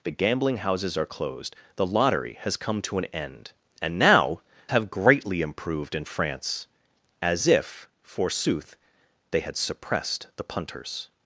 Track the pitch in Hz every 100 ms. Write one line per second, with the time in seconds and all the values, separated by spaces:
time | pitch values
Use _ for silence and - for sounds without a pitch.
0 | 87 73 95 127 135 117 98 95 95 80
1 | 76 - 71 65 62 - - - 95 104
2 | 131 85 60 - 104 - - 107 - 98
3 | 92 82 71 57 57 _ _ - 80 85
4 | 160 165 69 82 _ _ - 123 104 -
5 | 104 139 104 90 76 - 85 80 71 78
6 | 76 - 80 65 - - - _ _ _
7 | _ _ 87 87 113 90 - - - _
8 | _ - 90 - - 80 - - _ _
9 | _ _ _ 82 76 - - - - 95
10 | - - - - - - 80 65 - -
11 | - _